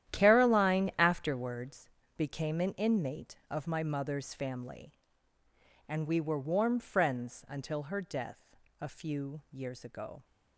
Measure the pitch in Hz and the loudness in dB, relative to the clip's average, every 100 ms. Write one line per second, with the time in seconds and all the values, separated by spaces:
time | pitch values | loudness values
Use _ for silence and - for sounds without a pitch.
0 | _ - 202 233 247 220 196 190 190 - | _ 4 8 8 8 6 4 4 0 2
1 | 170 175 - 131 123 123 127 - - _ | 2 2 -4 -4 -4 -6 -10 -14 -20 _
2 | _ - 151 - 156 160 185 - 220 220 | _ -4 -4 -2 -4 0 -2 0 2 2
3 | 139 156 - - _ 151 165 160 160 143 | 0 -6 -12 -20 _ -6 -4 -4 -2 -2
4 | 139 143 135 - 135 127 123 - 143 _ | -2 -4 -6 -8 -6 -6 -10 -14 -18 _
5 | _ _ _ _ _ _ _ _ - 156 | _ _ _ _ _ _ _ _ -6 -4
6 | 151 165 151 151 135 185 226 240 - 196 | 0 0 0 -2 0 2 2 0 0 2
7 | 160 123 120 - - 139 - 151 143 202 | 2 0 -6 -12 -12 -10 -6 -6 -4 -8
8 | 185 139 117 - _ _ _ _ 151 - | -6 -6 -8 -12 _ _ _ _ -14 -10
9 | 160 143 139 151 _ 135 127 127 117 - | -6 -4 -6 -10 _ -10 -10 -10 -14 -12
10 | 107 - _ _ _ | -12 -14 _ _ _